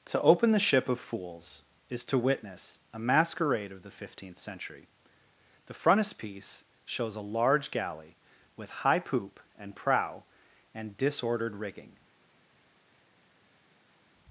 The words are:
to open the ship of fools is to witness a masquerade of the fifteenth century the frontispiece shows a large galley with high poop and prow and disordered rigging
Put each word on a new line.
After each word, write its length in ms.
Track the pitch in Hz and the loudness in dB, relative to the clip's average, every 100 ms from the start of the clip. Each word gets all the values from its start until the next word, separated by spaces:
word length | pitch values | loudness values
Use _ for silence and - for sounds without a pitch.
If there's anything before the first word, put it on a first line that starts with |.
to 160 | - 131 | -2 6
open 300 | 147 180 226 | 8 8 6
the 80 | 214 | 4
ship 300 | - 131 131 | 6 4 4
of 100 | 123 | -4
fools 640 | - 107 90 85 - - _ _ _ | -2 -6 -6 -10 -16 -18 _ _ _
is 140 | 120 | -10
to 120 | - 131 | 0 2
witness 640 | 123 135 101 92 - - _ | 2 0 -4 -12 -14 -16 _
a 60 | 113 | -6
masquerade 720 | 117 143 170 - 156 117 101 | 2 4 4 0 0 0 -2
of 120 | 95 | -10
the 80 | 95 | -14
fifteenth 480 | - 101 - 95 90 | -14 -14 -12 -14 -12
century 500 | - 92 - 71 - _ _ _ _ _ _ _ - | -12 -10 -12 -14 -20 _ _ _ _ _ _ _ -18
the 60 | |
frontispiece 880 | - 160 202 202 - 107 98 - - _ _ | 0 4 6 4 -4 -10 -12 -14 -18 _ _
shows 300 | - - 113 | -12 -4 -4
a 60 | 104 | -4
large 500 | 104 113 123 147 139 | -4 2 4 4 0
galley 460 | 117 92 78 78 _ _ _ _ - | -4 -4 -6 -14 _ _ _ _ -16
with 120 | 104 | -14
high 300 | - 135 170 | -2 0 0
poop 400 | - 127 95 - _ - | 0 -2 -2 -16 _ -16
and 180 | 101 | -14
prow 480 | - - 127 85 82 - _ _ _ _ | -4 0 2 0 -8 -18 _ _ _ _
and 240 | 113 110 101 | -10 -10 0
disordered 580 | 139 139 117 117 113 | 0 0 -2 -2 -2
rigging 420 | 101 104 92 76 - _ _ _ _ _ _ _ _ _ _ _ _ _ _ _ _ _ _ _ _ _ _ - | -4 -10 -10 -18 -20 _ _ _ _ _ _ _ _ _ _ _ _ _ _ _ _ _ _ _ _ _ _ -20